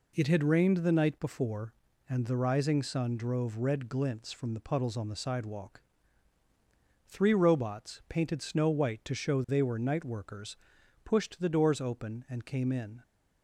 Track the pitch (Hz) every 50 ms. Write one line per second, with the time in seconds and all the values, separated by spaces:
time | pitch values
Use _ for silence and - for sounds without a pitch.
0 | _ _ _ - 147 131 175 165 147 147 160 165 180 190 196 175 165 175 165 160
1 | 156 156 143 _ - 139 - - 135 113 107 104 110 113 _ _ _ _ _ _
2 | _ - 131 127 120 110 127 123 127 127 131 143 135 156 151 143 131 - - 135
3 | 123 120 120 110 117 120 123 127 123 117 107 110 120 135 147 143 127 110 - 131
4 | 139 135 117 107 - - - - - 120 113 107 _ - 151 135 127 120 104 120
5 | 110 107 104 - - 135 127 123 110 110 107 101 95 - _ - _ _ _ _
6 | _ _ _ _ _ _ _ _ _ _ _ _ _ _ _ _ _ _ _ _
7 | _ _ - - 190 214 220 196 175 170 165 143 117 107 104 110 _ - - -
8 | - _ - 165 165 - 170 135 - - - 156 156 160 156 147 151 120 110 110
9 | _ - 135 - - - 143 135 127 - 139 143 139 123 117 110 117 131 147 170
10 | 160 131 117 107 95 - 110 101 104 - - _ _ _ _ _ _ _ _ _
11 | _ - 220 220 - - - _ 175 175 156 160 156 156 147 - 135 123 120 -
12 | 117 107 110 120 127 - 127 120 - - - 131 127 127 131 127 113 104 113 120
13 | - _ _ _ _ _ _ _